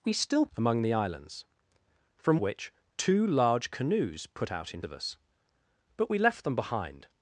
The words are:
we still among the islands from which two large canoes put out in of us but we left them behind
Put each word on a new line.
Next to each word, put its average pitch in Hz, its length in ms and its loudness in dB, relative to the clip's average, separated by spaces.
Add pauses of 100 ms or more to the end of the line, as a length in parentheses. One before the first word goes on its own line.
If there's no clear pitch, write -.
we 220 100 0
still 294 440 2
among 117 260 2
the 113 100 2
islands 87 520 -4 (720)
from 160 240 2
which - 320 -4 (240)
two 202 280 2
large 123 460 2
canoes 131 560 -2
put - 240 -6
out 85 240 -8
in 87 80 -8
of 73 100 -10
us - 240 -10 (800)
but 240 140 0
we 202 80 2
left 226 260 2
them 135 100 0
behind 92 520 -4 (140)